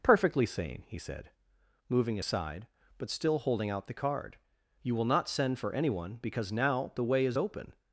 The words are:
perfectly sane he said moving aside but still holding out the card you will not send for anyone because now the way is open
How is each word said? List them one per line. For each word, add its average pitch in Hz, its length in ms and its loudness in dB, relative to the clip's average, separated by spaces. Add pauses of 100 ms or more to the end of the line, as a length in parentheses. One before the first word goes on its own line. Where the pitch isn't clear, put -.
perfectly 180 420 6
sane 76 420 -6
he 95 100 -10
said - 320 -10 (600)
moving 117 300 2
aside 90 500 -4 (300)
but 120 120 -8
still 156 300 0
holding 110 300 0
out 101 180 -2
the 120 60 -10
card 139 440 -4 (440)
you 120 140 0
will 113 100 2
not 139 240 2
send 131 300 0
for 104 160 -4
anyone 110 480 -2
because 110 300 -4
now 127 440 0
the 123 80 -2
way 131 220 2
is 127 140 0
open - 380 -4 (180)